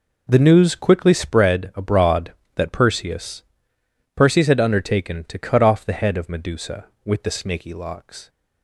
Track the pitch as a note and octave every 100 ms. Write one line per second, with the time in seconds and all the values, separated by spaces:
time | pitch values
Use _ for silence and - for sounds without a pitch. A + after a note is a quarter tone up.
0 | _ _ - B2+ D3 E3+ F3 - - F#3
1 | F#3 - - A2+ F#2+ F2+ F2+ - G2 G2
2 | F2 E2+ F2 _ _ - E2 - A#2+ -
3 | E2+ E2+ - - _ _ _ _ _ _
4 | _ - C#3 E3+ D3+ B2+ A2+ G#2 - G#2
5 | - E2 E2 - - A#2+ A2 G#2+ - G2+
6 | G#2+ F#2 E2+ E2+ E2+ E2 - E2 - _
7 | - G2+ G#2 - G2 F2 E2 E2+ E2+ F2
8 | _ - - _ _ _